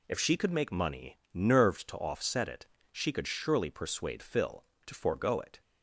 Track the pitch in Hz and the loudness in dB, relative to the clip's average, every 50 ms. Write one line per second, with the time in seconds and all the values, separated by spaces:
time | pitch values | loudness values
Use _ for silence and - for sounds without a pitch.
0 | _ - - - - - 165 185 - 190 170 156 147 - - 87 87 78 69 65 | _ -6 -4 -2 2 0 2 2 2 0 0 -2 -2 -2 -2 -2 -2 -2 -2 -6
1 | 64 69 - _ _ _ - 85 95 113 131 131 117 98 90 - - - - - | -12 -14 -16 _ _ _ -4 0 4 6 8 8 8 6 4 0 -10 -12 -8 -6
2 | - - - - - - - 127 113 - - - - _ _ _ _ _ _ - | -4 -4 -4 -4 -4 -4 -2 -2 -4 -4 -8 -12 -16 _ _ _ _ _ _ -4
3 | - 156 135 - - - - - - 156 156 123 87 73 - - 82 - - - | -4 -2 -2 -2 -4 -4 -6 -4 0 2 2 2 2 -2 -4 -6 -6 -6 -4 -4
4 | - 73 58 50 - - - 120 90 - - - _ _ _ _ _ - - - | -4 -6 -6 -6 -12 0 0 2 2 2 -4 -12 _ _ _ _ _ -16 -16 0
5 | - 82 80 - - 98 - 80 - - - - _ _ _ _ | 0 0 0 2 0 0 0 0 -2 -8 -16 -20 _ _ _ _